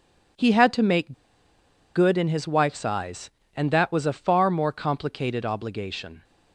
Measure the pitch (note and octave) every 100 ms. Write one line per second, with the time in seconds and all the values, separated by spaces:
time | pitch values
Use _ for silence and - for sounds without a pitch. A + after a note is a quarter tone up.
0 | _ _ _ _ B3 G#3+ A#3+ - G#3+ F3
1 | - C3 _ _ _ _ _ _ _ -
2 | F3+ F3+ E3 D#3 D#3+ D3+ D3 - A#2 G#2
3 | F#2 F2+ - _ _ - D3 D#3+ F3 E3
4 | D3 C3 - F3+ F#3+ E3+ D3+ - D3+ C#3+
5 | D3 - C3 A#2+ A2+ G#2+ A2+ G#2 G2 -
6 | F#2 E2 _ _ _